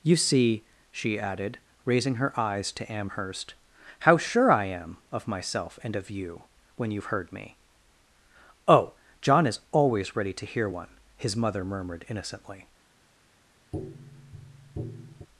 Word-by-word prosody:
You 170 +2 +7
see," 125 -10 +4 0.3
she 110 -3 -2
added, 100 0 -5 0.3
raising 125 +1 +2
her 135 +4 -2
eyes 100 -2 -1
to 115 +3 -10
Amherst, 100 -2 -7 0.5
"how 165 +1 +9
sure 240 +10 +5
I 100 - +6
am 90 -3 -9
of - - -6
myself - - -4
and 115 -3 -6
of 95 -2 -6
you, 95 -5 -10 0.3
when 120 -3 -4
you've 105 -2 -5
heard - - -4
me." - - -14 1.1
"Oh, - - +8 0.3
John - - +6
is - - -1
always 120 - +3
ready 95 -2 -2
to 105 - -9
hear 110 0 -2
one," 90 -3 -11 0.2
his 100 - -3
mother 105 -5 -1
murmured 90 -3 -8
innocently. - - -10
105 Hz, 135 wpm, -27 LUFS, 95-120 Hz, 1.1 s, how